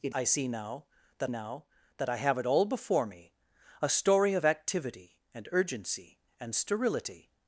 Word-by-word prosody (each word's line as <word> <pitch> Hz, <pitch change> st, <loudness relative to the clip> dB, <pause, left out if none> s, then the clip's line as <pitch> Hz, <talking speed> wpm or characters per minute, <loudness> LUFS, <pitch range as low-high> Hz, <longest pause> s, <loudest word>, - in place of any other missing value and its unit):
It 140 Hz, -, -5 dB
I 130 Hz, -, -1 dB
see 135 Hz, +1 st, +3 dB
now 115 Hz, +4 st, -7 dB, 0.3 s
that 130 Hz, -2 st, -3 dB
now 115 Hz, -3 st, -8 dB, 0.3 s
that 135 Hz, -2 st, -2 dB
I 120 Hz, -, -1 dB
have 140 Hz, +1 st, +2 dB
it 125 Hz, -, -3 dB
all 135 Hz, +10 st, +5 dB
before 230 Hz, -, 0 dB
me, 90 Hz, -5 st, -16 dB, 0.5 s
a -, -, +1 dB
story 195 Hz, 0 st, +5 dB
of 185 Hz, -3 st, 0 dB
activity 155 Hz, -, -1 dB
and 115 Hz, -3 st, -13 dB
urgency 175 Hz, -, -2 dB, 0.2 s
and 120 Hz, -2 st, -10 dB
sterility. 210 Hz, -, -1 dB
130 Hz, 170 wpm, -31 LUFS, 115-180 Hz, 0.5 s, all